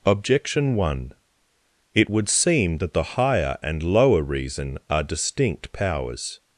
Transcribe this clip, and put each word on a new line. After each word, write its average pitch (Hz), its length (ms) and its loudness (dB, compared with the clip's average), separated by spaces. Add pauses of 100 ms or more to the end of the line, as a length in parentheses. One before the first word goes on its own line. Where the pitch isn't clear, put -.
Objection 127 720 2
one: 69 380 -2 (800)
It 107 160 4
would 107 220 -2
seem 107 480 0
that 85 160 -4
the - 260 -2
higher 101 420 0
and 78 220 -4
lower 98 400 4
reason 69 560 -6 (100)
are 76 140 2
distinct - 720 -4
powers. 69 680 -4 (180)